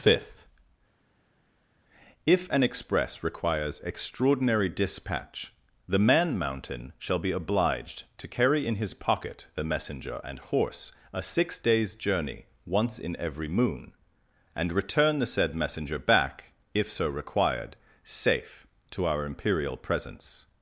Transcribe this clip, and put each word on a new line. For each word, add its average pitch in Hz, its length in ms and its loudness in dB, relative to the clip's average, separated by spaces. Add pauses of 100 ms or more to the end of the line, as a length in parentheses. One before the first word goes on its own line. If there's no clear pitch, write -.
Fifth. - 440 2 (1800)
If 175 260 4
an 135 140 4
express - 580 0
requires 78 600 -2
extraordinary 123 840 2
dispatch, - 840 -4 (340)
the 95 120 2
Man 135 400 4
Mountain 67 600 -6
shall 90 200 -2
be 92 140 -2
obliged 85 720 0 (120)
to - 120 -12
carry 139 380 2
in 113 100 0
his 101 180 -2
pocket - 600 -4
the 80 80 -2
messenger 71 600 -4
and 69 160 -10
horse - 520 -2 (200)
a 95 100 -4
six - 380 0
days' 113 380 2
journey 73 500 -2 (220)
once 107 320 0
in - 180 -4
every 78 320 -4
moon, 87 440 -2 (600)
and 85 160 0
return 151 460 2
the 131 80 0
said 82 300 0
messenger 78 420 -2
back 71 560 2 (220)
(if 104 160 0
so 82 180 0
required) 71 680 -2 (280)
safe - 640 0 (240)
to 90 160 -2
our 76 180 0
imperial 73 520 -2
presence. - 680 -6 (160)